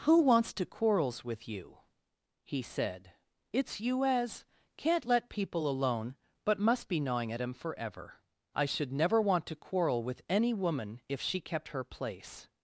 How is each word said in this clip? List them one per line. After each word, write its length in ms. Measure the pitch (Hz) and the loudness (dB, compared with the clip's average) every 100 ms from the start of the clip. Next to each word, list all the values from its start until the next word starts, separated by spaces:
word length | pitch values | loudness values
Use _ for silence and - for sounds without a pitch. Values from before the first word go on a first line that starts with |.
"Who 160 | - 330 | 6 6
wants 300 | 277 233 226 | 8 6 4
to 120 | - | -4
quarrels 580 | 180 - 226 202 135 117 | -6 0 2 4 2 -2
with 240 | 120 113 - | -6 -6 -6
you?" 300 | 101 76 - _ _ _ _ _ _ | -8 -10 -20 _ _ _ _ _ _
he 200 | - 139 | -6 -6
said. 500 | 120 - 110 92 95 _ _ _ _ | -4 -2 -2 -4 -16 _ _ _ _
"It's 260 | 247 262 - | -4 -2 -4
you 240 | 233 254 | -2 0
as 420 | 269 254 240 - - _ _ | 0 0 -2 -8 -18 _ _
can't 300 | - 311 339 | -6 0 0
let 240 | 247 240 - | 2 2 2
people 400 | - 196 175 151 | -6 -2 0 0
alone, 460 | 135 135 117 113 - _ _ | 2 2 0 -4 -10 _ _
but 160 | - 208 | -2 2
must 280 | 208 247 - | 2 0 -2
be 120 | 165 | -2
gnawing 320 | 139 123 117 | 0 0 -2
at 80 | 113 | -4
'em 140 | 123 | -4
forever. 640 | 127 165 - 113 - - - _ _ _ | -4 -8 -6 -8 -8 -14 -18 _ _ _
I 100 | - | -2
should 260 | 143 - 135 | -2 -2 -4
never 300 | 135 170 226 | 0 2 2
want 260 | 202 175 - | 4 2 0
to 80 | 156 | -12
quarrel 460 | - 185 165 120 | -4 0 2 2
with 200 | 117 - - | -2 -6 -2
any 240 | 196 240 | 0 2
woman 480 | 214 180 147 104 117 - | 0 0 0 -4 -10 -6
if 100 | 139 | -6
she 200 | - 185 | -2 -4
kept 300 | - 160 - | -4 -6 -4
her 140 | 139 | -8
place." 640 | 123 - 123 92 - - - _ | -8 -6 -6 -6 -14 -18 -20 _